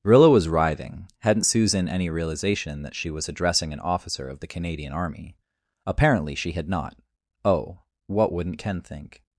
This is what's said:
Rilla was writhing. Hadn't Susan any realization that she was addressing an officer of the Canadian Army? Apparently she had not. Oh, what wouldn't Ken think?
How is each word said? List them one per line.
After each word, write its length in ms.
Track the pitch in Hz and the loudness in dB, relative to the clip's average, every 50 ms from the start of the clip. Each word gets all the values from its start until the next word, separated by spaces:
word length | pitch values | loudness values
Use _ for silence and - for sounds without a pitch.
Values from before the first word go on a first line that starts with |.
| _ | _
Rilla 280 | 98 113 131 156 160 | 8 8 10 10 10
was 180 | 139 107 82 80 | 8 6 4 4
writhing. 600 | 82 80 80 80 78 71 69 - - - 90 - _ _ | 2 2 2 2 0 -4 -8 -14 -14 -16 -18 -20 _ _
Hadn't 260 | - 110 107 107 95 | 2 2 2 2 0
Susan 460 | - - 113 110 98 101 98 90 - | 0 2 2 2 2 2 0 -2 -2
any 180 | 80 92 92 | -2 -2 -2
realization 760 | 85 80 82 82 80 80 73 - 98 104 - - 78 73 73 73 | -2 -2 -4 -4 -4 -4 -2 -2 -2 -2 -2 -4 -8 -10 -10 -10
that 120 | - - | -10 -10
she 140 | - - 85 | -8 -8 -8
was 180 | 76 78 - | -6 -6 -8
addressing 460 | - 78 - 87 87 82 - 85 78 73 | -10 -6 -2 -2 0 0 0 -4 -4 -8
an 60 | - | -6
officer 500 | - 87 90 87 - - - - 67 65 | -4 -2 -2 -2 -4 -8 -10 -10 -8 -12
of 100 | 69 71 | -12 -12
the 80 | - | -14
Canadian 460 | - - 85 87 85 82 76 73 67 69 | -12 -8 -8 -6 -6 -6 -6 -8 -8 -6
Army? 420 | 82 90 82 - - - - - _ _ _ _ _ _ _ _ _ _ | -6 -6 -6 -8 -12 -16 -18 -20 _ _ _ _ _ _ _ _ _ _
Apparently 480 | 95 95 - 147 156 131 95 76 76 71 | -4 0 2 4 4 4 2 0 -4 -6
she 160 | - - 87 | -6 -6 -6
had 180 | 76 92 78 78 | -6 -6 -6 -4
not. 260 | 95 85 69 - - _ _ _ _ _ _ _ _ _ - | -4 -4 -6 -8 -12 _ _ _ _ _ _ _ _ _ 0
Oh, 360 | 104 95 76 55 - 90 - _ _ _ _ _ | 2 2 2 0 -8 -16 -20 _ _ _ _ _
what 240 | - 98 104 110 - | -4 0 0 0 0
wouldn't 260 | 85 87 85 90 80 | 0 -4 -4 -4 -6
Ken 220 | - - 107 95 85 | -6 -6 -6 -6 -6
think? 420 | - - 76 73 73 - - _ _ _ _ | -8 -12 -16 -16 -16 -20 -20 _ _ _ _